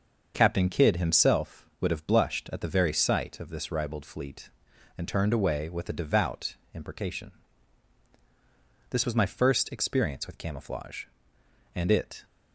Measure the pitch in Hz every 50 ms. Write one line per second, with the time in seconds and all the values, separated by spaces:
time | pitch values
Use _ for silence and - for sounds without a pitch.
0 | _ _ _ _ _ _ _ - 117 104 - 98 92 92 - - 143 117 87 85
1 | 90 82 - - - 139 110 78 76 - - - - _ _ _ - 85 82 76
2 | _ - 110 113 85 - - - - - - 82 - 80 80 95 90 80 71 -
3 | - - 113 82 64 - - - 85 76 80 80 - - 82 78 76 73 73 76
4 | 71 - - 80 73 69 65 - - - _ _ _ _ _ - - - _ -
5 | 85 - - 101 98 107 113 113 98 87 76 73 76 82 90 85 - - 78 78
6 | 82 76 104 107 95 67 - - - - - _ _ _ - 82 78 - - -
7 | 104 90 - - - - - - _ _ _ _ _ _ _ _ _ _ _ _
8 | _ _ _ _ _ _ _ _ _ _ _ _ _ _ _ _ _ _ - 120
9 | - 123 107 113 101 98 - - 123 131 131 - - - - - - - - 131
10 | 113 80 69 - - - - _ - 82 73 67 - - - - - - - -
11 | - _ _ _ _ _ _ _ _ _ _ _ _ _ _ 92 87 90 107 87
12 | - _ - - - _ _ _ _ _